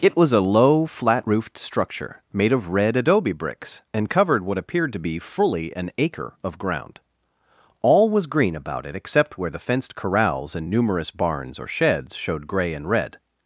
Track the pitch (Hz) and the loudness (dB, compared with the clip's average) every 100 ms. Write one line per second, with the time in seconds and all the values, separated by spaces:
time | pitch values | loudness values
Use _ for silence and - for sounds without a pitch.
0 | 160 160 160 113 95 107 131 156 160 - | 2 4 4 4 6 6 6 4 0 -2
1 | 117 120 - 107 110 - - - 90 - | 0 2 2 0 -2 -12 -4 -2 -2 -6
2 | - - _ 101 107 131 87 95 104 123 | -12 -14 _ 0 2 2 0 0 2 2
3 | 123 208 139 78 78 - - - _ 110 | 2 2 0 -4 -6 -8 -14 -16 _ -4
4 | 107 185 190 123 92 95 - 170 160 104 | 0 2 2 2 0 -4 -2 -4 -2 -4
5 | 82 82 - - 202 90 80 - 90 - | -4 -6 -8 0 0 0 -4 -6 -8 -2
6 | 160 - 60 _ 95 82 95 80 50 - | -2 -2 -12 _ -8 -4 -4 -4 -8 -20
7 | _ _ _ _ _ _ _ _ 117 170 | _ _ _ _ _ _ _ _ 4 6
8 | 220 208 160 151 104 78 71 67 71 87 | 6 2 0 0 0 0 -6 -8 -8 -10
9 | - 151 151 - 87 80 - 127 - - | 0 2 2 -2 -6 -4 -2 -2 -2 -8
10 | 98 98 107 67 73 85 80 110 117 90 | 0 2 2 0 -6 -6 -2 0 2 0
11 | 80 - 90 73 65 - 65 - 160 76 | -4 -2 -2 -2 -8 -12 -10 -2 0 0
12 | 65 - - 80 73 95 87 76 78 107 | -4 -10 -6 -6 -4 -2 -2 -4 -2 -2
13 | 69 - _ _ | -2 -12 _ _